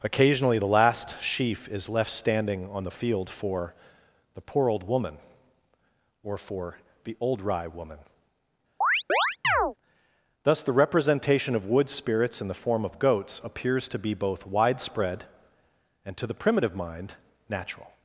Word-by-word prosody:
Occasionally 135 -4 +4
the 100 - 0
last 115 +3 +4
sheaf 120 -7 -1
is 100 -3 -5
left 110 0 0
standing 105 -4 -1
on 100 -1 -6
the 90 - -9
field 110 -6 -2
for 90 -4 -5 0.6
"the - - -15
Poor 140 -3 +1
Old 105 -5 0
Woman" 110 -8 -2 1.1
or 100 -2 -6
for 90 -4 -9 0.2
"the 115 - -9
Old 125 -2 -1
Rye 95 -4 -3
woman." 80 -2 -14 2.4
Thus 150 +1 +3
the 135 - 0
representation 140 -2 +3
of 105 -4 -2
wood 135 +6 +3
spirits 120 -4 -1
in 100 - -5
the 95 - -4
form 115 +1 -1
of 95 - -8
goats 120 -8 +1
appears 130 0 -2
to - - -5
be 110 -1 -3
both 95 -1 -4
widespread 105 -3 0 0.8
and, - - -11
to - - -4
the - - -6
primitive - - +1
mind, 85 0 -9 0.3
natural. - - -8
110 Hz, 145 wpm, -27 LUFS, 95-130 Hz, 2.4 s, Occasionally